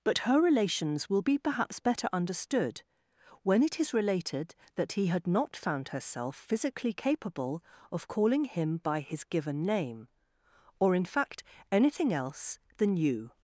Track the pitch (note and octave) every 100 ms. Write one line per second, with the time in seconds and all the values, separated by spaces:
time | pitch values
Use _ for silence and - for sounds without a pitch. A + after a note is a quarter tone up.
0 | - - - - E4+ C4 G3+ - D#3 D3
1 | - G3 G3+ C#4+ D#4 B3 - - A#3+ A#3+
2 | - F3+ F3 F3+ - C4 C3+ - _ _
3 | _ _ - - F#3+ G3 D4+ - D4+ A#3
4 | G3+ F#3 - C3+ E3 - - - E3+ -
5 | F#3+ F3+ F3 F#3+ C#4+ - F3+ C#3+ C3 C3+
6 | - - B2 - - A3 C#4+ - A#3+ -
7 | C4+ D4+ G#3 D#3 B2+ E3 _ - - E3+
8 | - - G#3+ C#4 C#4+ F3 D#3 E3 D#3+ D3+
9 | C#3 D#3 - E3+ D3 C#3+ F3 G#3+ C3 A2+
10 | A2 _ _ _ _ _ - _ F#3+ F3+
11 | F3+ C#4+ - - - - - G3 C#4+ -
12 | D4 D3+ C3 - - - _ - G#3 F#3
13 | D3+ A#2 A2+ _ _